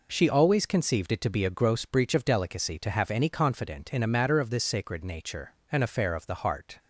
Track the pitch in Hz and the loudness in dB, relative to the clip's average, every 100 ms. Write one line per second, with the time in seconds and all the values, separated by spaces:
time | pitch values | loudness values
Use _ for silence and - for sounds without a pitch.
0 | _ - 165 139 170 208 - 185 - 113 | _ 2 4 6 6 4 2 0 2 0
1 | 90 110 117 101 92 90 117 117 - 131 | 0 -2 0 0 0 2 2 2 0 0
2 | 123 156 131 113 90 - - 80 107 95 | 2 2 2 0 0 -4 -6 -4 -4 -2
3 | 98 107 156 - 147 120 - 73 - 135 | 0 0 -2 0 0 0 -8 -8 -6 -2
4 | 113 120 131 151 117 120 - 107 - 85 | 0 0 2 0 0 -2 -2 -4 -4 -8
5 | 90 80 - 82 67 _ _ 147 123 - | -8 -8 -8 -10 -12 _ _ -2 0 0
6 | 95 82 - 90 95 73 - - | -2 -2 -6 -4 -4 -4 -10 -20